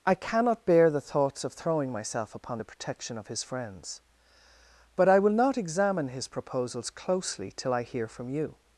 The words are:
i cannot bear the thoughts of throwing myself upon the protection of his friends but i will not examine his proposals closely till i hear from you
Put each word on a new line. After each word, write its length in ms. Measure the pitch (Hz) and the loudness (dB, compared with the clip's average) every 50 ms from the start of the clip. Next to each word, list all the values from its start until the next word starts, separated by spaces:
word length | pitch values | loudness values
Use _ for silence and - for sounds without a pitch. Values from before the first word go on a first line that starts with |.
| _ | _
i 120 | 185 190 | 2 2
cannot 500 | - - - 226 226 240 240 - - _ | 2 0 -2 0 2 2 2 0 0 _
bear 240 | - 170 165 165 165 | 6 6 8 8 6
the 100 | 147 143 | 4 0
thoughts 440 | - - - 151 139 139 - - - | -4 0 0 2 2 2 0 -6 -8
of 100 | 127 - | -8 -8
throwing 380 | - - 170 160 156 139 131 | -4 -2 -2 0 0 -2 -2
myself 420 | 123 104 - - - 120 107 - - | -4 -6 -8 -4 -4 -4 -6 -6 -10
upon 240 | 117 - - 123 | -14 -10 -8 -8
the 80 | 113 107 | -8 -8
protection 540 | - - _ - - 131 _ - - 123 | -10 -12 _ -10 -10 -8 _ -8 -10 -8
of 100 | 113 104 | -10 -8
his 160 | - 117 - - | -8 -10 -10 -8
friends 580 | - 127 127 123 107 95 87 - - - - _ _ _ _ _ _ _ _ _ _ _ _ _ _ _ _ _ _ _ | -8 -8 -8 -8 -8 -12 -14 -14 -14 -16 -16 _ _ _ _ _ _ _ _ _ _ _ _ _ _ _ _ _ _ _
but 140 | - 180 185 | 4 6 6
i 100 | 190 202 | 6 6
will 140 | 196 208 208 | 6 4 4
not 240 | 220 247 277 262 | 4 2 2 2
examine 500 | 254 196 165 151 185 202 202 190 170 143 | -2 -4 -4 0 0 0 2 0 -2 -4
his 220 | 127 127 131 113 - | -4 -6 -8 -10 -8
proposals 600 | - 131 - - - 131 123 120 - 123 110 - | -10 -10 -10 -4 -4 -4 -4 -2 -6 -8 -10 -10
closely 640 | _ - - - 185 190 180 - - - 98 101 | _ -10 -4 -2 -2 -2 -2 -6 -8 -8 -10 -10
till 220 | - - - 131 123 | -10 -6 -4 -2 -2
i 100 | 120 120 | -2 -4
hear 240 | - - 123 113 | -4 -6 -6 -6
from 220 | 110 - - 123 123 | -6 -8 -12 -10 -6
you 260 | 135 151 151 - 139 _ _ _ _ | -4 -4 -4 -6 -8 _ _ _ _